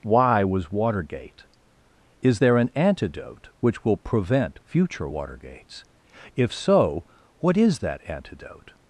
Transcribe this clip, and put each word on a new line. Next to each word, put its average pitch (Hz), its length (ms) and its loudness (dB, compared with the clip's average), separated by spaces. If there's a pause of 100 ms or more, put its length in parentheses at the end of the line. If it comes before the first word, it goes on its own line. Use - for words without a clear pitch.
Why 113 400 4
was 95 280 -2
Watergate? 101 720 -6 (800)
Is 127 180 2
there 123 180 4
an 120 200 2
antidote 127 720 -2 (120)
which 120 240 0
will 107 120 2
prevent 107 680 -2
future 160 460 -2
Watergates? 69 800 -14 (500)
If 123 160 0
so, 98 540 2 (320)
what 175 180 0
is 214 240 2
that 73 280 -6
antidote? - 640 -14 (180)